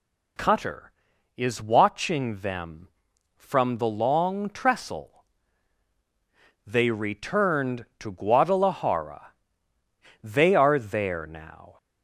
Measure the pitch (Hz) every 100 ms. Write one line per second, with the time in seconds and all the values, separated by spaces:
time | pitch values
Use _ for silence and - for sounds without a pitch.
0 | _ _ _ - - 214 95 73 - _
1 | _ _ _ - 123 110 107 120 202 -
2 | - 156 123 101 98 92 85 80 90 _
3 | _ _ _ _ - 135 123 117 117 107
4 | 117 151 180 196 202 - 262 233 - 80
5 | - _ _ _ _ _ _ _ _ _
6 | _ _ _ _ _ _ - 117 120 107
7 | 107 104 - 202 196 151 131 123 - _
8 | 113 92 98 120 160 190 190 170 139 87
9 | 76 73 - _ _ _ _ _ _ _
10 | - _ 110 117 170 190 139 147 107 107
11 | 98 87 78 80 80 80 87 _ _ _